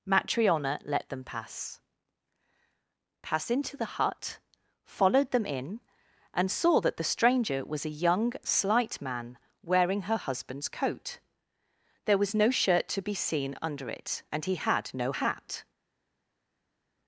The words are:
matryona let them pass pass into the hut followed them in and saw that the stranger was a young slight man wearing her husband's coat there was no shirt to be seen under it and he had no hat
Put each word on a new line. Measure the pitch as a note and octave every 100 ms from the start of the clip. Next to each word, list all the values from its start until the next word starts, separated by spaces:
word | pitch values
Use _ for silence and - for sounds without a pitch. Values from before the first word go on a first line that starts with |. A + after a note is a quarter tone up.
matryona | - G3 - - A3 D#3+ C#3 D3
let | - C#3+ -
them | C3
pass | B2+ A#2 A2 - - - _ _ _ _ _ _ _ _ _ _ _ _ _ _
pass | - D#3+ -
into | B3+ - C4+
the | - -
hut | C3+ - - - _ _ _ _
followed | _ - F#3+ B3+ C#4
them | A#3+
in | G3+ C3+ C3+ A3+ _ _ _ _ _
and | - F#3
saw | - E4+ D4
that | D#3+ -
the |
stranger | E3 - B3 C4 A3+ C3+
was | - D3+
a | D#3 D3+
young | E3+ F#3 A#3+ -
slight | - - G3 A3+ A3+ -
man | C3+ B2 A#2 B2 _ _
wearing | E3+ F3+ F3+ G3+
her | F3+ A3
husband's | - B2+ - - -
coat | - B3+ C3+ - - _ _ _ _ _ _ _ _
there | - G3
was | G3
no | G#3+ G#3+
shirt | B3 - F3 -
to | -
be | F#3
seen | G3 - D3+ C3+ -
under | D#3+ C#3+ B2+
it | - - - _
and | D#3
he | F#3
had | F3+ A3 C#3 -
no | C3 B2
hat | - A#3+ - - - - _ _ _ _ _ _ _ _ _ _ _ _ _